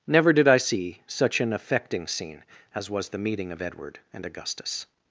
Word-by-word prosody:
Never 165 Hz, +1 st, +7 dB
did 150 Hz, -1 st, +6 dB
I 130 Hz, -1 st, +10 dB
see 90 Hz, -9 st, -2 dB
such -, -, +1 dB
an 115 Hz, -3 st, 0 dB
affecting 105 Hz, -, -3 dB
Scene 75 Hz, -2 st, -6 dB, 0.3 s
as 105 Hz, -2 st, -7 dB
was 100 Hz, -3 st, -4 dB
the 105 Hz, -, -7 dB
meeting 100 Hz, -3 st, -4 dB
of 85 Hz, -, -10 dB
Edward 90 Hz, -1 st, -9 dB
and -, -, -11 dB
Augustus. -, -, -6 dB
105 Hz, 190 wpm, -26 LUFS, 90-130 Hz, 0.3 s, I